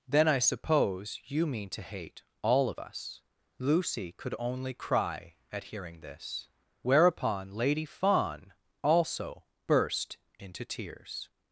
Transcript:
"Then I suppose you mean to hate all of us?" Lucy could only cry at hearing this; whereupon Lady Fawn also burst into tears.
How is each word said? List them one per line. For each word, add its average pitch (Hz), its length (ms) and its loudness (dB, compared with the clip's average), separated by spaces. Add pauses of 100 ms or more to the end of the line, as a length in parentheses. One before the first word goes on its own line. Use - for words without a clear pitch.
"Then 147 200 6
I 139 120 4
suppose 117 840 2
you 151 200 0
mean 110 240 -4
to - 140 -8
hate 92 400 -10 (180)
all 123 280 4
of - 120 -6
us?" - 420 -12 (360)
Lucy 127 560 0
could - 240 -8
only 127 380 -4
cry 82 640 -2 (140)
at 104 140 -8
hearing 85 360 -10
this; - 480 -12 (340)
whereupon 123 680 2
Lady 139 340 0
Fawn 98 680 0 (300)
also 151 640 0 (200)
burst - 520 2 (200)
into 98 260 -10
tears. - 680 -10 (220)